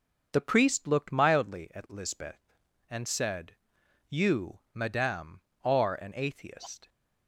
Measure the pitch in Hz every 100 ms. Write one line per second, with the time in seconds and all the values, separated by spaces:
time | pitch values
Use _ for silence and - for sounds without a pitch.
0 | _ _ _ - - 220 262 - - 147
1 | - 131 147 156 104 95 80 101 - 101
2 | 90 - 73 - _ _ _ _ _ 117
3 | 120 - 117 92 82 _ _ _ _ _
4 | _ 143 202 131 87 - _ 113 113 117
5 | 127 92 78 90 _ _ 123 135 104 95
6 | 98 110 139 - - - - - - _
7 | _ _